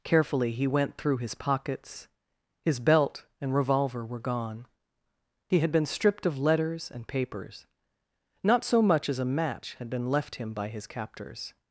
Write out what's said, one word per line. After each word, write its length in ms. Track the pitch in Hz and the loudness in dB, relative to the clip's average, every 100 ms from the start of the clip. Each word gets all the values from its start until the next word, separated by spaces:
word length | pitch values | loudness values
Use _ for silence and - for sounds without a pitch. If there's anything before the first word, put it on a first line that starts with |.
Carefully 480 | - 165 151 135 120 | 4 2 4 0 0
he 160 | 117 135 | 0 0
went 300 | 143 143 - | 2 0 -2
through 200 | 147 127 | -2 0
his 180 | 120 | -4
pockets. 720 | - - 135 - 135 - - - _ _ _ _ _ | -6 -2 -2 -2 -8 -10 -18 -20 _ _ _ _ _
His 160 | 165 123 | -2 2
belt 460 | 120 156 143 - - _ | 4 6 4 -2 -20 _
and 140 | 135 | -2
revolver 520 | 135 131 139 139 120 | 0 2 2 2 -4
were 140 | 113 120 | -8 -6
gone. 480 | 127 123 113 110 123 _ _ _ _ _ _ _ _ | -4 -4 -4 -10 -16 _ _ _ _ _ _ _ _
He 120 | 180 | 2
had 120 | 156 | 4
been 140 | 160 | 2
stripped 400 | 151 - 208 202 | 0 2 2 2
of 120 | 175 139 | -2 0
letters 520 | 143 160 160 165 - | 2 2 0 -4 -10
and 180 | - - | -12 -6
papers. 580 | 139 127 104 104 - _ _ _ _ _ _ _ _ | -4 -4 -6 -10 -16 _ _ _ _ _ _ _ _
Not 220 | 190 240 | 2 2
so 180 | - 233 | 4 4
much 280 | 214 156 - | 6 4 2
as 100 | 127 | -2
a 60 | |
match 500 | 127 143 156 98 - | 0 0 -2 -4 -10
had 140 | - 117 | -12 -6
been 200 | 123 123 | -4 0
left 260 | 143 - | 0 -2
him 180 | - 110 | -8 -8
by 160 | 107 104 | -6 -6
his 180 | 110 - | -8 -10
captors. 680 | 123 107 - 76 110 - _ _ | -8 -10 -10 -14 -12 -16 _ _